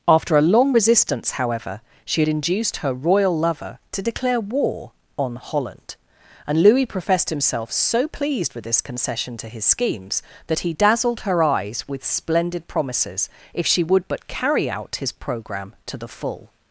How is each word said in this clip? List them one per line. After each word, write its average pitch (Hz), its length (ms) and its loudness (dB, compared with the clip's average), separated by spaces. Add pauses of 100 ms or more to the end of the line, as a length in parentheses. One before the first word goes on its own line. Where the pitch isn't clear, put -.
After 160 280 4
a 147 60 8
long 226 320 4
resistance, 220 600 2
however, 113 500 -4 (240)
she - 160 0
had 151 80 4
induced 156 500 0
her 135 160 -2
Royal 175 440 2
lover 151 420 -2 (140)
to 190 100 -4
declare 240 360 -2
war 196 520 -2 (260)
on 123 200 -2
Holland; - 600 -6 (480)
and 156 160 2
Louis 240 240 8
professed - 460 0
himself 135 400 -2
so - 360 0
pleased 277 460 -4
with 107 120 -10
this 113 180 -2
concession 123 560 -6
to 113 100 -10
his 110 160 -8
schemes, 196 560 -2 (280)
that 160 100 0
he 170 160 -4
dazzled 226 460 2
her 180 220 2
eyes 113 440 0
with 139 180 -6
splendid 170 640 -2
promises 123 600 -4 (280)
if 165 100 -2
she - 180 0
would 180 240 2
but - 200 -6
carry 247 420 0
out 104 280 -6
his 131 160 -6
programme 101 600 -6 (140)
to 135 100 -10
the 117 120 -8
full. 107 420 -8 (200)